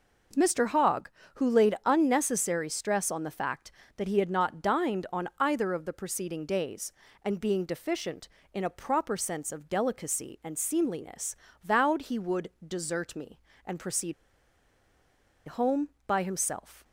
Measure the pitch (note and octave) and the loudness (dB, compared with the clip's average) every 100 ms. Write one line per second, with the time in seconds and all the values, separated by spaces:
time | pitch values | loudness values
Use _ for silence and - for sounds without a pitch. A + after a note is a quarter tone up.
0 | _ _ _ C4+ F4+ - A#3+ D#4 B3+ - | _ _ _ 2 2 4 2 4 4 2
1 | - _ - - B3+ A#3 G#3+ - - D4+ | -6 _ -20 -2 4 6 6 4 4 4
2 | D4 B3+ D4 A3+ - E3+ D#3 - - G3+ | 6 4 2 0 0 0 -2 -4 0 0
3 | - D#3+ D#3+ - C#3 C3 - - - - | 0 -4 -6 -4 -4 -4 -10 -20 -20 -6
4 | G3 G#3 F3+ F#3 F3+ D#3+ G3 C4+ F4 F#3+ | 2 2 4 2 0 0 0 2 2 0
5 | F3 F3+ F3 _ F#3 D4 G3 F3 D#3 - | -2 -4 -4 _ 0 2 0 0 -4 -8
6 | F#3 - F3+ E3 D#3 F#3+ D3 - - _ | -6 -6 -4 -6 -2 -2 -2 -6 -12 _
7 | - _ - F#3+ G#3+ G3 F3 E3+ - E4+ | -20 _ -4 0 2 0 0 -4 -4 -4
8 | F3+ D3 - _ _ G3 F#3 - - C#4+ | -4 -10 -16 _ _ -4 -4 -6 -2 -2
9 | D#4+ G3+ - D#3+ D3 D#3+ D3+ F#3 B3 - | 0 -4 -4 -4 -6 -10 -4 0 0 -2
10 | D#3 - C#3+ - D#3+ D#3 - D#4+ D4+ E3+ | -6 -6 -6 -12 -10 -6 -2 2 0 -2
11 | - - - - - _ - A3 C#4 D#4 | -10 -10 -10 -10 -20 _ 0 4 4 2
12 | - A#3+ F3+ F3+ E3+ _ E3 F#3 D#3 E3+ | -2 -4 0 -2 -4 _ -8 -6 -4 -4
13 | E3+ D#3 - - _ - - F3 F#3 - | -4 -10 -12 -16 _ -16 -10 -8 -4 -4
14 | F3 - _ _ _ _ _ _ _ _ | -4 -10 _ _ _ _ _ _ _ _
15 | _ _ _ _ - - B3 C#4+ D4 _ | _ _ _ _ -12 0 2 2 -2 _
16 | - G3 F#3 F#3 - C#3+ - - _ | -2 0 0 -2 -4 -4 -12 -20 _